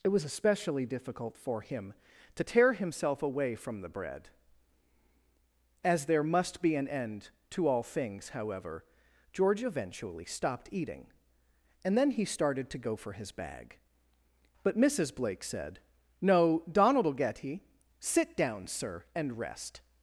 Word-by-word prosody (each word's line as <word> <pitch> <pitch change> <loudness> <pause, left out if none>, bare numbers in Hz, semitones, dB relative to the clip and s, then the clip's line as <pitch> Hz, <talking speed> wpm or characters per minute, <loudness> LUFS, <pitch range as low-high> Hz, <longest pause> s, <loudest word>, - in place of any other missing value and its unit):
It 195 - +4
was 195 -4 +3
especially 170 -3 +1
difficult 120 -2 -7
for 110 - -4
him 105 -4 -8 0.4
to - - -1
tear 245 +3 +7
himself 165 - -2
away 140 -4 -1
from 110 -3 -9
the 85 - -10
bread. - - -9 1.5
As 170 -5 +3
there 155 -1 +4
must 180 +4 +1
be 165 -3 +4
an 140 -1 -1
end 115 -8 -6 0.2
to 180 -5 +1
all 120 -4 +3
things, 100 -3 -5
however, 95 -6 -7 0.5
George 200 +4 +3
eventually 100 - -6
stopped - - -3
eating, - - -6 0.8
and 190 +5 +2
then 280 +2 +6
he 225 -6 0
started 140 -7 0
to - - -7
go 120 -4 -3
for 105 -1 -11
his 105 -1 -10
bag. - - -12 0.9
But 195 +2 +2
Missus 255 - +4
Blake - - -4
said: - - -7 0.4
"No, 170 -4 +6
Donald'll 210 - +6
get 140 +2 -1
he. 145 +7 -8 0.4
Sit 330 -1 +2
down, - - 0
sir, - - -5
and 140 -8 -3
rest." 115 - -8
145 Hz, 145 wpm, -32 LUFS, 120-195 Hz, 1.5 s, tear